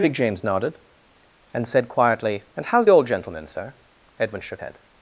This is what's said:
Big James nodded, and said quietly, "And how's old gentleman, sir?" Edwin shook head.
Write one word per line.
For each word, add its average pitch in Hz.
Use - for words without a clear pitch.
Big 160
James 113
nodded, 104
and 120
said 123
quietly, 110
"And 147
how's 233
old 165
gentleman, 90
sir?" 101
Edwin 107
shook -
head. -